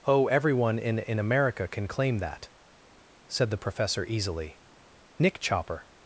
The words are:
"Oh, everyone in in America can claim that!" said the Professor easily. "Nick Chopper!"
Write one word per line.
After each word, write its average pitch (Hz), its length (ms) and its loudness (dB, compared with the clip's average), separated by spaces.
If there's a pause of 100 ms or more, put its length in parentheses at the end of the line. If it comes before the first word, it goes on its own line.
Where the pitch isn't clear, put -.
"Oh, 139 220 6
everyone 123 520 2
in 113 180 0
in 110 220 -2
America 117 480 0
can 101 200 -6
claim 131 300 0
that!" 80 320 -6 (760)
said 117 240 -2
the 107 60 0
Professor 98 480 -4
easily. 90 560 -4 (580)
"Nick - 220 2
Chopper!" - 480 -2 (180)